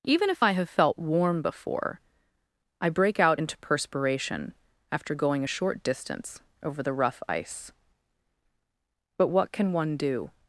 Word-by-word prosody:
Even 320 +9 +4
if 345 - 0
I 220 -4 +7
have 180 -2 -1
felt - - +4
warm 170 0 +1
before, - - -4 0.8
I 170 - +3
break 190 +5 +2
out 160 -2 +6
into 155 0 -3
perspiration 135 -2 -2 0.4
after 150 - -3
going 145 -2 +1
a - - -2
short 185 +7 -2
distance 130 +1 -5 0.2
over 145 -3 -5
the 135 - -1
rough 135 0 0
ice. - - -5 1.5
But - - +4
what 190 +2 +2
can 200 -3 +1
one 155 -3 0
do? 140 -4 -2
155 Hz, 150 wpm, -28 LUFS, 140-185 Hz, 1.5 s, I